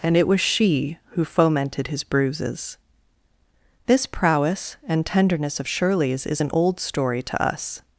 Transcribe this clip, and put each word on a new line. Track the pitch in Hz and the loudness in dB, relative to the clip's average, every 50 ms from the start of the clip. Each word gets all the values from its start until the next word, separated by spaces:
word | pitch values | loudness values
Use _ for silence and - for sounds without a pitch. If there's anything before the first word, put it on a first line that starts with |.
| - | 2
And | 165 170 | 4 4
it | 170 170 | 4 4
was | - 196 190 | 4 2 2
she | - - - - 220 196 156 131 - 139 160 _ _ _ | 2 -2 0 2 2 2 2 2 0 -4 -8 _ _ _
who | - 180 160 | -2 -2 -2
fomented | - - - 165 160 156 143 139 139 - - 135 | 0 2 2 4 4 4 2 0 -2 -4 -6 -6
his | - 151 139 - | -4 -6 -8 -6
bruises. | _ - 139 139 131 143 156 - 127 - - - - - _ _ _ _ _ _ _ _ _ _ _ _ _ _ _ _ _ _ _ _ _ _ | _ 0 0 2 0 -2 -4 -6 -6 -6 -8 -10 -14 -14 _ _ _ _ _ _ _ _ _ _ _ _ _ _ _ _ _ _ _ _ _ _
This | - 247 262 - | 2 2 2 2
prowess | - - - 190 165 160 147 143 156 190 - - - - _ - | -4 -4 0 2 2 4 4 2 0 -2 -4 -8 -14 -16 _ -6
and | 254 165 160 160 | -2 -2 0 0
tenderness | - - 185 190 185 180 151 147 143 - - | 0 2 2 4 4 2 0 -2 -4 -4 -6
of | 165 | -6
Shirley's | - - - 180 185 196 180 147 127 131 139 - | -6 -4 -2 0 0 2 0 0 0 -2 -4 -4
is | - 151 - | -4 -2 -2
an | 151 139 | -2 0
old | - 165 170 185 185 - | 2 2 2 2 0 -2
story | - - - 147 135 127 120 120 | -8 -6 -4 -2 -2 -2 -2 -4
to | 131 - - - | -4 -4 -2 0
us. | 131 135 - - - - - - _ _ _ | 0 0 -2 -4 -10 -12 -12 -14 _ _ _